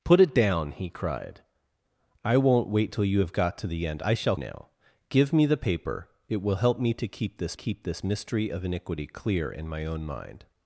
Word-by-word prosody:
"Put 175 +2 +8
it 180 -8 +7
down!" 95 - +3
he 90 +4 -7
cried; - - -6 0.8
"I 115 +3 +4
won't 130 -4 +5
wait 105 0 +1
till 105 - 0
you 100 0 +2
have 95 -3 0
got 90 +2 0
to 105 - -5
the 85 -1 -3
end 75 -1 -5
I 105 - +2
shall 115 - +1
now. - - -10 0.4
Give 140 +2 +4
me 155 -2 +6
the 150 0 +3
paper; 90 -9 -4 0.2
it 105 -3 -2
will 100 -2 +1
help 120 +4 +3
me 120 -2 +2
to 120 -3 -5
keep 105 0 -6
this - - -5
keep - - -6
this - - -6
mystery 105 +2 -2
of 90 +1 -6
iniquity 85 -4 -5
clear - - -2
in 80 +2 -9
my 80 0 -6
own 80 0 -5
mind." 70 -5 -10
100 Hz, 220 wpm, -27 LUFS, 85-120 Hz, 0.8 s, Put